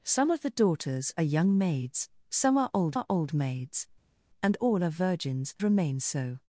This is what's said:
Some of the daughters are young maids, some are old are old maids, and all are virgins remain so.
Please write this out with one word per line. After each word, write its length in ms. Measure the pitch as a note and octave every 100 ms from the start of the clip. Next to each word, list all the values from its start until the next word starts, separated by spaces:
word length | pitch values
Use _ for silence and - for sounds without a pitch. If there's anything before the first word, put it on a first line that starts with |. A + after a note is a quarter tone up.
Some 280 | - - D4
of 100 | E4+
the 80 | C#4+
daughters 640 | - G#3 D#3 C#3+ C3 C3
are 80 | -
young 340 | D#3 D3+ F#3+ G3
maids, 520 | F#3+ C#3 B2+ - - - _
some 260 | - C4+ C4+
are 140 | B3+
old 240 | G3+ E3+
are 140 | B3 -
old 240 | F#3+ D3+
maids, 560 | D3 C3+ B2+ B2+ - - - _ _ _ _
and 140 | G3 G3+
all 260 | B3 G3+
are 100 | F3
virgins 600 | D#3+ F#3 F3 C#3 C3 C3+ -
remain 380 | G#3 G#3 D#3+ C3+
so. 400 | - D3 B2+ B2 _